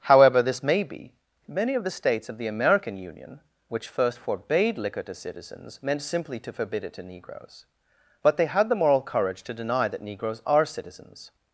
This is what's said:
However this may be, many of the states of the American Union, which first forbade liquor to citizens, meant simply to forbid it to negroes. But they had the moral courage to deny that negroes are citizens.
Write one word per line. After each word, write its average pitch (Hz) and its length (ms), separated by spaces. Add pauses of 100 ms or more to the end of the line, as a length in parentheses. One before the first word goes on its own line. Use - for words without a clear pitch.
However 135 400
this 120 220
may 147 200
be, - 300 (340)
many 214 280
of 233 80
the 180 80
states 117 380
of 110 80
the 113 100
American 113 500
Union, 92 420 (300)
which 117 180
first 120 300
forbade 170 600
liquor 104 260
to - 120
citizens, - 640
meant 143 200
simply 147 380
to 123 120
forbid 104 320
it 90 120
to 95 80
negroes. - 640 (560)
But 147 140
they 170 100
had 190 220
the 233 80
moral 147 260
courage 95 420
to 120 100
deny 113 340
that 101 140
negroes 110 440
are 151 200
citizens. - 680 (220)